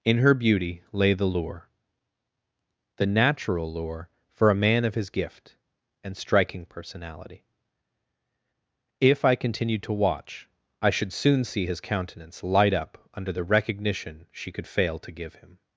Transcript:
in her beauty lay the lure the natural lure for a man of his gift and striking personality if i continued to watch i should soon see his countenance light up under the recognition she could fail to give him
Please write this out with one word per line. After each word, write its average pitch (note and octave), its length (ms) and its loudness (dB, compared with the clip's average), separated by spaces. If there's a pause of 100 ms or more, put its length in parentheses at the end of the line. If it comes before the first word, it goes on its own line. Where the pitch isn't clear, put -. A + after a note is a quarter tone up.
in A#2 140 4
her C3+ 160 6
beauty G2 480 2 (100)
lay G2 220 4
the F#2+ 120 0
lure F2 440 -4 (1300)
the G2+ 80 0
natural G2+ 680 0
lure E2 380 -8 (200)
for G#2+ 200 4
a G2 60 4
man G#2+ 280 2
of A2 120 -2
his G#2+ 160 -4
gift - 460 -8 (460)
and F#2+ 140 -8
striking F#2+ 480 0
personality E2+ 760 -16 (1600)
if C3+ 240 4
i B2+ 100 4
continued A2+ 500 -2
to - 80 -6
watch G2 560 -2 (320)
i G#2+ 100 4
should G2 220 -4
soon C#3+ 300 2
see G#2 240 -4
his F2 140 -6
countenance F2 640 -8
light G2 280 4
up - 420 -6
under F#2 180 -6
the F2+ 100 -6
recognition G2+ 880 -2
she - 220 -12
could - 160 -10
fail E2 320 0
to - 100 -16
give E2 260 -14
him - 220 -20 (180)